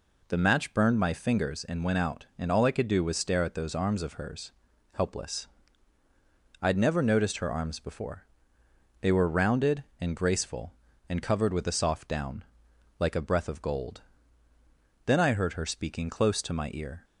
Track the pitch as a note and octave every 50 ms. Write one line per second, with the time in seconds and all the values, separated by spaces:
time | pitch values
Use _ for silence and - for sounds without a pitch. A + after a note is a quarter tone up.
0 | _ _ _ _ _ _ F2 F2 F2 F#2+ A#2 D3 - - _ G#2+ G#2+ A2+ A#2+ A2+
1 | F#2+ E2+ E2 - - B2 A#2+ G#2 D#2+ C#2 D2 - - - E2+ E2+ E2 F#2 F#2 F#2
2 | F2+ D#2+ - - - _ _ - F2 F2 F2 G#2 A#2+ C3 C3 - B2+ G#2 G#2 F#2
3 | E2+ E2 D#2+ - - - F#2 F2+ F2 E2 - E2 D#2+ D#2+ D#2 D#2+ F2+ G2+ G#2+ F#2+
4 | E2 D2 - - C#2+ - D2+ - - - _ _ _ _ _ _ _ _ _ -
5 | F#2+ E2+ - - - - - - - - _ _ _ _ _ _ _ _ _ _
6 | _ _ _ _ _ _ _ _ _ _ _ _ - F#2 F#2+ F#2+ A2 D3+ E3 F3
7 | C#3+ A2+ A2 A2 G#2 G2 - - F2+ D2+ B1 D#2+ D#2+ D#2+ D#2+ - - E2+ - -
8 | - - - - _ _ _ _ _ _ _ _ _ _ _ _ _ _ _ _
9 | - F#2+ F#2 F#2 F2+ E2+ D#2+ F2+ F#2 G#2 A#2+ C3 C3 C#3+ D3 C#3+ C#3 _ _ _
10 | F2+ F2 D#2+ - F#2 F2+ F#2 F2+ - - - A#1+ A1 - _ _ _ _ _ _
11 | _ - F2+ F2 - - G#2+ G2 A2 G#2 F#2 F2 E2 - - - - D#2+ D#2+ -
12 | - - D#2+ D2+ C#2+ C2+ C2+ - - _ _ _ _ _ _ _ _ _ _ _
13 | F2 E2 - E2+ D2 - F2+ F2 - - D2+ - - D2+ C#2+ C2+ B1+ - - -
14 | - _ _ _ _ _ _ _ _ _ _ _ _ _ _ _ _ _ _ _
15 | _ - B2+ E3 F3 D3 A2+ G2+ F#2+ E2+ - F2+ E2 - - _ E2 D#2 - -
16 | E2+ E2 - - A2+ G#2+ G2 - - - E2+ D#2+ D2+ C#2 - D2 D#2 C2+ D2+ F2
17 | _ _ _ _